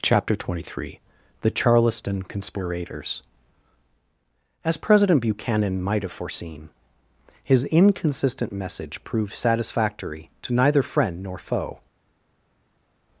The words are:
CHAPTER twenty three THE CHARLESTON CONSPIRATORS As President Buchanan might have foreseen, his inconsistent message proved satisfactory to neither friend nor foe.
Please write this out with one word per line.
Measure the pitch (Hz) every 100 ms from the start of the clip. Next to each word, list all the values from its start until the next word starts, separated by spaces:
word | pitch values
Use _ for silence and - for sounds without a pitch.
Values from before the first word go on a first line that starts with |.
CHAPTER | - 110 -
twenty | 104 - 85 -
three | - 69 - _ _ _ _
THE | 110
CHARLESTON | - 123 120 117 - - 98
CONSPIRATORS | 95 101 - 98 90 87 85 76 - - _ _ _ _ _ _ _ _ _ _ _ _ _ _
As | 165 165
President | - 208 196 151
Buchanan | 113 104 - 107 101 92
might | 92 107
have | 90
foreseen, | - 90 - 82 78 78 _ _ _ _ _ _ _
his | - 131
inconsistent | 127 160 196 190 156 139 135 - 117
message | 98 95 - 78 -
proved | - 110 104
satisfactory | - 120 117 113 - 107 - 85 78 - _
to | -
neither | 123 135 143
friend | 131 151 107 85
nor | 95 90
foe. | - 110 73 - _ _ _ _ _ _ _ _ _ _ _ _ _ _